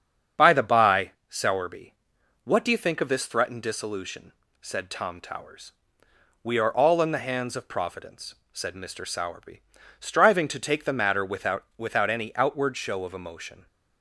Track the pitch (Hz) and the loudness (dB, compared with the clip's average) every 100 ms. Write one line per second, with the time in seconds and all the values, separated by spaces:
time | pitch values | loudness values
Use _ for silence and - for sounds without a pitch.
0 | _ _ _ - 160 139 107 117 110 95 | _ _ _ 6 8 8 4 6 6 6
1 | 92 _ _ - 110 95 90 95 90 _ | 0 _ _ -4 -2 0 -4 -10 -20 _
2 | _ _ _ _ - 208 226 226 175 160 | _ _ _ _ 0 0 2 0 -2 -2
3 | 139 131 - 117 123 120 110 107 110 101 | -2 -2 -2 0 0 -2 -6 -6 -6 -6
4 | 92 - 90 _ _ _ - 101 92 - | -8 -14 -18 _ _ _ -8 -8 -8 -8
5 | 95 87 - - 71 - - _ _ _ | -8 -8 -12 -12 -12 -20 -20 _ _ _
6 | _ _ _ _ 113 120 110 123 151 170 | _ _ _ _ -2 2 2 4 4 4
7 | 160 147 127 127 123 123 - 107 87 - | 2 -2 -4 -4 -4 -8 -6 -4 -4 -8
8 | - 101 - - _ - 92 92 90 - | -18 -18 -20 -20 _ -10 -10 -10 -14 -12
9 | 90 - 87 82 - 87 _ _ - _ | -10 -6 -8 -10 -18 -20 _ _ -20 _
10 | - 160 202 180 147 131 - 151 - 131 | -2 6 6 6 -2 -6 -2 -2 0 0
11 | 101 98 95 98 101 95 _ - 110 117 | 2 0 -2 -4 -4 -4 _ -10 -4 0
12 | 104 117 110 - 139 143 139 127 - 98 | 0 -2 -4 0 0 0 -4 -4 -6 -6
13 | 90 92 87 82 - 87 _ _ _ _ | -6 -10 -12 -14 -16 -18 _ _ _ _